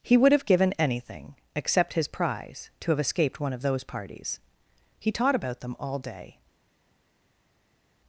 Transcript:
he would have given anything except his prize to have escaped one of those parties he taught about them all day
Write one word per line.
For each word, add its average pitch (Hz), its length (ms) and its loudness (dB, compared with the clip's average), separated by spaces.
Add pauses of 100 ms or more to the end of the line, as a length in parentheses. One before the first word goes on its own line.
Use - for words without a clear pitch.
he 240 160 6
would 262 140 8
have 285 140 4
given 185 340 4
anything 123 560 -4 (200)
except - 380 0
his 160 140 0
prize - 640 -6 (120)
to - 100 -2
have 139 80 2
escaped 147 400 -2
one 139 140 -2
of 123 80 -8
those 135 220 -2
parties - 560 -10 (600)
he 214 120 -2
taught 262 240 0
about 135 260 -4
them 123 180 -8
all 139 200 -6
day 104 420 -12 (1700)